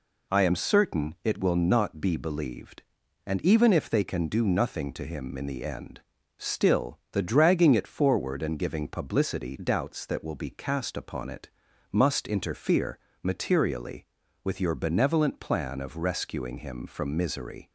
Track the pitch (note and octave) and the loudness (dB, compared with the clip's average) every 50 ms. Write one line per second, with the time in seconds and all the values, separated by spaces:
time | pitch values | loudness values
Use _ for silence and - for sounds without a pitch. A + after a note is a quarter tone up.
0 | _ _ _ _ _ _ G2 G2+ G2 F2 F2+ - - - - G3+ G#3 - - E2 | _ _ _ _ _ _ 2 4 4 4 2 0 0 4 4 4 4 4 0 -2
1 | D2 D#2 - _ _ A2+ G#2+ - - F2+ F2 F2 E2+ F2 A2+ A#2 G#2+ - - D#2 | -2 -2 -6 _ _ -2 -2 0 0 2 2 4 4 4 4 4 2 0 -4 -2
2 | D#2 F#2+ E2 C2+ B1+ D#2+ D2 D2+ D2+ C2 A#1+ - - - - - _ _ _ _ | 0 0 0 0 -2 -4 -4 -4 -4 -4 -6 -10 -12 -16 -20 -20 _ _ _ _
3 | _ _ _ _ _ - G2 F#2+ - F3 G#3+ A3 A#3 A#3 G3 D#3 - - - G#2+ | _ _ _ _ _ -4 -4 0 4 4 4 6 6 4 4 2 2 2 0 0
4 | F#2+ - - F2 E2+ D#2 F#2 A2+ A#2 G2+ F2+ F#2+ A#2 - - E2+ C#2+ C#2+ C#2 - | 0 0 0 -2 -2 0 0 0 2 2 2 2 0 0 -2 -6 -6 -4 -6 -8
5 | C#2+ C#2+ E2+ C#2+ C2+ C2 C2+ C2 C#2 C#2+ C2+ B1 B1 D2+ C2+ A#1 - - - - | -8 -6 -6 -6 -6 -6 -6 -6 -6 -6 -6 -6 -6 -6 -6 -8 -10 -14 -16 -20
6 | _ _ _ _ _ _ _ _ - - - - - F#3 C3+ D2+ B1 B1 - _ | _ _ _ _ _ _ _ _ -8 -8 -2 2 4 4 4 4 0 -4 -10 _
7 | _ _ - G#2 F#2 F2 A2+ C#3 D#3 E3+ F#3+ E3 F3 D#3 B2+ G#2 - - - - | _ _ -4 -2 -2 2 4 4 6 6 6 6 6 6 6 6 2 -4 -2 2
8 | D3 C#3 B2+ G2 C2 C2 C2+ C#2+ D#2+ D#2 D#2+ D2 F2+ D#2 D#2+ D#2 D2+ C#2+ - E2+ | 2 4 4 2 0 -4 -4 -4 -2 -2 -2 -2 -2 -2 -2 -2 -4 -4 -4 -8
9 | D2 C2+ F2+ C3 D3+ - - C#2+ - B1+ C2+ F2 F#2+ - A2 F2 C#2+ C#2+ - - | -6 -2 0 0 0 0 -4 -6 -6 -6 -8 -4 -2 -2 -2 -2 -2 -6 -10 -14
10 | - - F2 - - D#2+ D#2+ C#2 - C#2 - - - - C#3 C#3 - - - - | -6 -6 -6 -4 -4 -6 -6 -6 -6 -8 -8 -8 -6 -4 -4 -4 -4 -6 -8 -8
11 | - - - C2+ A1 C2 C2+ - - _ _ _ _ _ _ _ _ _ - G#2 | -10 -6 -8 -6 -6 -6 -10 -12 -14 _ _ _ _ _ _ _ _ _ 2 4
12 | B2+ C#3+ - - - - G#2 G2 - F2 D2 - - - F3+ A#2+ C#2 A1 - _ | 4 4 2 -2 -4 -2 -4 -2 -2 -4 -6 -4 0 2 2 2 2 -2 -6 _
13 | _ _ _ _ - F2+ F#2 - - - F#3 E3+ B2 E2 C2+ A#1+ A#1+ G1+ G1+ - | _ _ _ _ -4 -4 -4 -4 0 0 2 2 2 2 0 -4 -6 -8 -10 -12
14 | _ _ _ _ _ _ _ _ _ F#2+ F#2 - F#2 E2+ D#2+ C2+ - E2 D#2+ G2+ | _ _ _ _ _ _ _ _ _ -4 -2 0 0 0 0 0 0 0 2 2
15 | B2+ C#3 E3 D#3 D3+ C#3 - _ - - A#2 F2+ D2 B1+ C2+ C2+ C2+ C2+ C#2 D#2+ | 2 4 4 2 2 2 -2 _ -4 -2 -2 -2 -2 -4 -4 -6 -8 -6 -6 -2
16 | E2 F2+ F2 - - - - D2+ B1+ B1 B1 - - C#2 B1 A#1+ A#1+ - - - | -2 -2 -2 -2 -6 -6 -6 -4 -4 -4 -6 -8 -8 -8 -8 -8 -10 -10 -6 -6
17 | D2+ C#2+ C#2+ E2 F2+ F#2+ - C#2+ B1 A1+ G#1+ A1 - _ | -4 -2 0 0 0 -2 -4 -6 -8 -10 -12 -14 -14 _